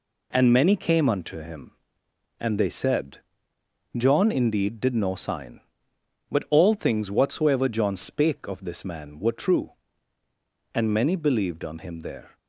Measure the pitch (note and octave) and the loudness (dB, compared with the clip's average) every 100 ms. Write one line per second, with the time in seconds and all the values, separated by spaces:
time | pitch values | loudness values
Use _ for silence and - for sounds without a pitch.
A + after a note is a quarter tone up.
0 | _ _ _ C3 B2+ A#2+ D#3+ G3+ - E3 | _ _ _ 2 4 4 4 2 2 2
1 | C#3 G2 E2 D#2+ E2 D#2 B1 _ _ _ | 2 0 -4 -10 -8 -10 -14 _ _ _
2 | _ _ _ _ A2+ G#2 F#2+ - C3 A2 | _ _ _ _ -4 0 0 0 -2 -2
3 | C#2 - _ _ _ _ _ _ _ A#2+ | -4 -18 _ _ _ _ _ _ _ 0
4 | C3 D3 G#3+ C3+ A#2+ G#2 G2 A2+ B2+ A#2+ | 2 4 2 2 0 2 -2 -2 -2 0
5 | G2 F#2+ - D#2+ B1+ A#1 _ _ _ _ | -2 -2 -6 -6 -8 -18 _ _ _ _
6 | _ _ _ C#3+ - D3 F#3+ G#3+ C#3 A2 | _ _ _ -4 2 4 4 4 0 0
7 | G2 G2+ C3+ - D3+ C3+ C3 A2 G#2 F#2+ | 0 0 0 2 2 2 0 2 0 0
8 | - - F2 - - F#2+ F2+ F2 F#2 E2 | -6 0 0 0 -8 -8 -6 -6 -8 -8
9 | D2 D2+ G#2+ A2+ - E3+ - _ _ _ | -10 -2 -2 -2 0 0 0 _ _ _
10 | _ _ _ _ _ _ _ A#2+ A2 G#2+ | _ _ _ _ _ _ _ -2 0 2
11 | C3+ F3+ D3+ A#2 F#2 E2 E2 D#2+ F2 E2 | 0 0 0 0 -2 -4 -8 -8 -10 -10
12 | D#2+ C#2 - _ | -10 -12 -16 _